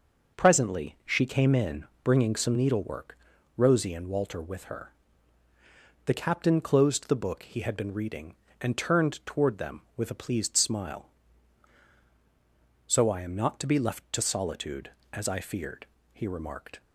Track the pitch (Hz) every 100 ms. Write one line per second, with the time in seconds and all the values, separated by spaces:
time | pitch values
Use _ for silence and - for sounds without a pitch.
0 | _ _ _ - 185 170 110 90 73 -
1 | - - 127 139 135 131 95 73 78 _
2 | - 127 113 110 - 120 135 113 - 69
3 | - - _ _ _ - 127 123 101 85
4 | 90 98 101 90 80 95 - - - _
5 | _ _ _ _ _ _ - - _ _
6 | - 131 - 170 170 160 - 139 143 139
7 | - 131 98 - - 117 107 110 101 101
8 | 110 73 80 - _ _ 123 117 - 170
9 | 156 - - - 143 101 73 76 _ -
10 | 113 107 - 120 101 - - 107 85 69
11 | - _ _ _ _ _ _ _ _ _
12 | _ _ _ _ _ _ _ _ - -
13 | 113 92 90 92 127 - 139 147 113 -
14 | _ - - 101 90 - 78 69 - _
15 | _ 104 101 92 - 101 73 - - _
16 | _ - 104 90 78 69 - - _